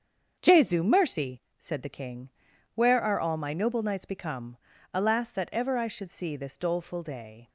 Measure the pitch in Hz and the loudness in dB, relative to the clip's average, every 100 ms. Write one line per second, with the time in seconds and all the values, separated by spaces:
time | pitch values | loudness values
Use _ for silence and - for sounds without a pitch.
0 | _ _ _ _ - 349 233 175 180 359 | _ _ _ _ 6 8 6 2 4 4
1 | 349 - 131 127 _ _ - 147 139 - | 4 0 -4 -8 _ _ -8 -6 -6 -8
2 | 127 123 127 _ _ _ _ - 240 247 | -10 -10 -14 _ _ _ _ 0 4 4
3 | 214 202 165 160 147 156 226 233 214 196 | 2 0 0 -2 -2 0 0 0 -2 -4
4 | - 190 170 131 120 120 _ - _ 185 | -6 -6 -4 -6 -8 -12 _ -20 _ 0
5 | 214 226 233 - 220 226 247 254 233 - | 2 2 -2 -4 -2 -2 0 -2 -2 -6
6 | 185 - 170 147 139 - 175 175 - 175 | -8 -6 -4 -4 -6 -4 -2 -2 -4 -8
7 | 160 127 113 110 117 | -6 -10 -12 -18 -20